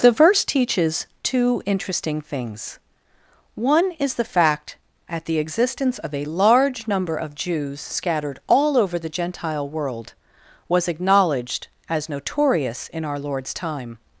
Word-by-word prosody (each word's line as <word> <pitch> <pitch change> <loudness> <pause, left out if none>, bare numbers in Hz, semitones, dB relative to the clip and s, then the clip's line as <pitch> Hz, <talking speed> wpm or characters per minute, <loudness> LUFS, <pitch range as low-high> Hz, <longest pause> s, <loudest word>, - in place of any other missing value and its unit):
The 245 - +9
verse 335 - +7
teaches 180 - +1 0.2
two 245 -1 +2
interesting 180 -6 -1
things. 120 -7 -7 0.7
One 305 - +3
is 280 -2 0
the 235 - -1
fact 155 -7 +2 0.3
at 165 -2 -6
the 165 -1 -1
existence 245 - 0
of 165 - -7
a 145 0 -4
large 225 - +4
number 185 -6 0
of 155 -2 -6
Jews 150 -4 -3
scattered 150 -6 -3
all 290 0 +4
over 190 -7 +2
the 160 -2 -7
Gentile 165 -5 -3
world 135 -7 -6 0.5
was 180 0 +2
acknowledged 175 -7 +2 0.2
as 160 -1 -2
notorious 145 - 0
in 160 -1 -6
our 145 -1 -4
Lord's 140 -2 -4
time. 130 -9 -6
165 Hz, 140 wpm, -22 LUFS, 145-230 Hz, 0.7 s, The